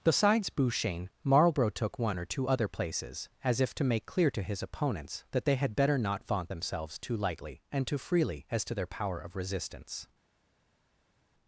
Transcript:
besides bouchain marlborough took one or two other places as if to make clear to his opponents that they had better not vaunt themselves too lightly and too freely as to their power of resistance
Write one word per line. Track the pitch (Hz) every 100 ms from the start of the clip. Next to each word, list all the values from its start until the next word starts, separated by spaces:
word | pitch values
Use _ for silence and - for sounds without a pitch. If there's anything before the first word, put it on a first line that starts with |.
besides | - - 202 226 196
bouchain | - 127 - 104 85 90 _
marlborough | 139 139 170 151 110
took | - 107 -
one | 113 92
or |
two | 87 - 127
other | 127 107
places | - 87 - 64 64 - _
as | 127 120
if | 131
to | -
make | 135 113 -
clear | - 160
to | -
his | 87 101
opponents | - - 147 90 71 - -
that | 127
they | - 135
had | 135
better | 107 143 139
not | 104 101
vaunt | - 101 87
themselves | 87 - 85 78 -
too | - 110
lightly | 101 80 76 - _
and | 139 131
too | 143
freely | - 175 123 73 -
as | 113 -
to | 101
their | 90
power | - 101 87
of | 82 95
resistance | 92 95 - 67 - - - _ _ _ _ _ _ _ _ _ _ _ _ _